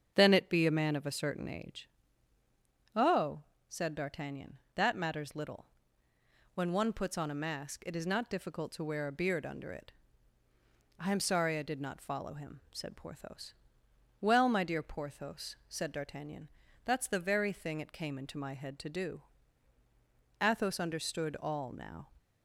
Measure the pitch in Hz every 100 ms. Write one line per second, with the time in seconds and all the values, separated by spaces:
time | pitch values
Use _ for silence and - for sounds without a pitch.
0 | _ - 202 190 - 175 160 156 156 147
1 | 143 - 147 - - - - - - _
2 | _ _ _ _ _ _ _ _ _ 214
3 | 285 311 151 147 - _ _ - 165 151
4 | 143 - 143 139 - 135 _ - 220 -
5 | 165 156 147 160 151 104 - _ _ _
6 | _ _ _ _ _ - 175 180 220 -
7 | 185 - 151 143 160 147 143 - - 170
8 | 165 202 240 185 180 165 156 - 156 151
9 | 143 139 180 170 135 139 - - - -
10 | _ _ _ _ _ _ _ _ _ -
11 | 170 196 - 180 165 156 147 143 139 -
12 | - 139 - 147 143 - - - - -
13 | - 165 - - - - - _ _ _
14 | _ _ 196 240 254 214 170 160 - -
15 | 147 - 143 - - - _ - 160 147
16 | 143 139 147 147 156 - - - - 254
17 | - 196 175 208 208 185 165 156 147 -
18 | 156 135 139 151 139 135 139 139 156 170
19 | 185 147 - _ _ _ _ _ _ _
20 | _ _ _ _ 202 226 202 - 170 160
21 | - - 156 147 151 151 127 - 52 -
22 | 143 - _ _